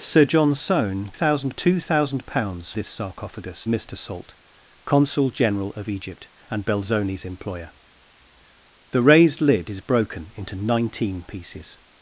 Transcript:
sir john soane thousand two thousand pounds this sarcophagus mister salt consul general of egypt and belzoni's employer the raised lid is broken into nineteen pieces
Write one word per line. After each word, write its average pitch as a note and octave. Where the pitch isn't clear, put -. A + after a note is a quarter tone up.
sir D#3
john D3
soane G#2
thousand C#3
two F3+
thousand D3
pounds G2
this G#2+
sarcophagus -
mister A2
salt -
consul C#3+
general G2+
of G2+
egypt F#2+
and G#2
belzoni's G2+
employer F2+
the B2
raised D#3
lid A#2+
is G2
broken G#2+
into F#2+
nineteen G#2+
pieces -